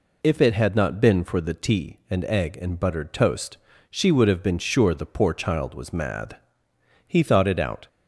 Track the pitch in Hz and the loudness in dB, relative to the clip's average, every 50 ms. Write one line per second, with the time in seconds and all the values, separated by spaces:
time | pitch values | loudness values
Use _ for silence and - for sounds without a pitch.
0 | _ _ _ _ - 151 151 - 147 120 98 107 113 101 92 110 98 76 73 104 | _ _ _ _ 0 0 2 4 4 2 4 2 0 2 2 2 0 0 0 4
1 | 120 117 101 90 87 - - 92 80 82 80 - - - 113 92 71 - - _ | 4 4 4 4 0 -2 -4 -4 -4 -4 -8 -6 -2 -2 -2 -2 -2 -8 -14 _
2 | _ _ 95 90 - - 107 101 87 78 - - - 90 87 85 95 92 82 80 | _ _ -4 -4 -2 -2 -2 -2 -2 -4 -6 -8 -8 -8 -6 -2 -4 -4 -4 -4
3 | 76 - - - 120 92 69 - - - - _ _ _ _ _ _ _ - - | -8 -8 -2 0 0 0 0 -4 -10 -14 -16 _ _ _ _ _ _ _ -8 -2
4 | - 190 160 127 113 101 95 87 - 101 87 85 - - - 135 113 90 80 73 | 0 2 4 4 4 4 4 2 0 -2 -2 -2 -4 -2 2 2 4 4 2 -2
5 | - - _ - 110 87 80 - - - 82 78 67 64 - 64 64 - - 85 | -8 -12 _ 0 0 0 0 -4 -4 -4 -2 -2 -4 -6 -8 -12 -12 -8 -6 -6
6 | 76 62 52 53 55 - - _ _ _ _ _ _ _ _ _ _ _ _ _ | -6 -6 -8 -10 -10 -12 -16 _ _ _ _ _ _ _ _ _ _ _ _ _
7 | _ _ - 170 156 - 120 98 95 98 92 80 78 62 52 - - _ _ _ | _ _ 0 0 2 4 4 4 4 2 0 -2 -4 -4 -6 -10 -16 _ _ _
8 | _ | _